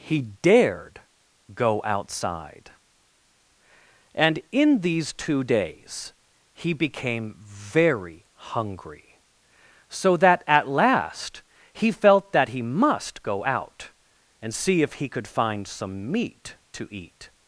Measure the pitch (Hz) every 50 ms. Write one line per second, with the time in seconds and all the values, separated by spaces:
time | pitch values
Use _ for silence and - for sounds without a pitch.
0 | - - 160 151 127 107 101 _ - 170 208 247 208 120 90 85 - - _ -
1 | _ _ _ _ _ _ _ _ _ - 98 - 123 113 107 104 - 107 104 98
2 | - - - - - 95 87 82 80 73 - 50 _ - - _ _ _ _ _
3 | _ _ _ _ _ _ _ _ _ _ _ _ _ _ _ _ _ _ _ _
4 | _ _ _ - 151 160 156 156 - _ - 254 302 302 285 214 170 180 165 165
5 | 151 - - - - - 151 135 131 120 123 107 92 78 73 - - - - -
6 | - - _ _ _ _ _ _ _ _ _ - - 170 170 131 165 139 - -
7 | - 123 117 113 110 107 104 - - 104 101 - - - - 160 165 165 139 104
8 | 92 85 80 85 _ _ _ _ - - - 123 110 104 95 90 - 80 76 -
9 | _ _ _ _ _ _ _ _ _ _ _ _ _ _ _ _ _ _ - -
10 | - 190 180 160 185 185 175 - - - 151 147 - 131 139 147 196 254 262 127
11 | 85 80 - - - - - - _ _ _ _ _ _ _ - 208 226 185 -
12 | - 202 196 196 - - - 156 135 117 117 131 117 117 127 175 269 302 202 104
13 | - - - - - - 101 98 - 135 131 107 - - _ - - - _ _
14 | _ _ _ _ _ _ _ _ 110 110 107 - - 190 190 170 147 131 - -
15 | 151 123 - 127 107 - - 131 117 110 107 104 98 - - - 110 95 95 98
16 | 98 117 175 240 233 - _ _ _ - - _ _ _ - - 113 - 104 98
17 | 87 78 _ _ - - _ _ _